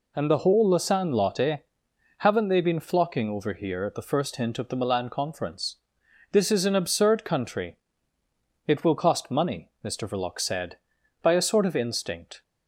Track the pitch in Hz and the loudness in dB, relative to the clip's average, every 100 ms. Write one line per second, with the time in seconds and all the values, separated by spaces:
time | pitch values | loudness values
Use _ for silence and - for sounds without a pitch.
0 | _ - 147 151 180 208 208 175 - 190 | _ -4 2 2 4 4 4 2 2 -2
1 | 180 117 98 - 135 147 _ _ _ _ | 0 2 0 0 -2 -2 _ _ _ _
2 | _ _ 202 214 208 185 170 165 - 180 | _ _ 2 2 2 2 2 -2 0 0
3 | 170 143 107 104 104 92 101 90 101 - | 2 0 -2 -2 -6 -6 -4 -2 -4 -6
4 | - 143 139 - 120 120 127 131 123 123 | -2 -2 -2 -4 -4 -4 -6 -4 -2 -2
5 | 123 - 147 - 92 87 - - _ _ | -2 -6 -6 -6 -8 -6 -10 -10 _ _
6 | _ _ _ 202 196 208 196 196 180 - | _ _ _ 0 2 0 2 0 0 2
7 | 208 220 - 160 117 - 87 - _ _ | 2 2 0 -2 -2 -6 -8 -12 _ _
8 | _ _ _ _ _ _ - 147 170 147 | _ _ _ _ _ _ -2 2 2 4
9 | 175 143 - 127 170 87 - _ 107 - | 2 0 -2 -2 -2 -6 -12 _ -10 -8
10 | 107 101 90 - - 95 87 - _ _ | -6 -4 -4 -6 -4 -4 -6 -12 _ _
11 | _ _ 165 175 175 220 190 151 120 113 | _ _ 2 4 2 2 2 0 -2 -4
12 | - 85 85 - _ _ | -6 -10 -12 -20 _ _